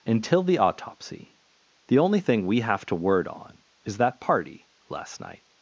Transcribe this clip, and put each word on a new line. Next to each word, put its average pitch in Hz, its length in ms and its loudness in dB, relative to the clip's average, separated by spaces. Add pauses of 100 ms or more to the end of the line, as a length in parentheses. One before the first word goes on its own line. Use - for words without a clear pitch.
Until 113 380 2
the 180 140 2
autopsy - 800 -4 (540)
the 123 80 6
only 190 220 2
thing 113 260 0
we 107 140 2
have 113 260 -2
to - 100 -2
word 90 320 0
on - 360 -16 (220)
is 104 100 -8
that 120 240 0
party 80 480 -4 (220)
last 73 320 -12
night. 50 220 -18 (180)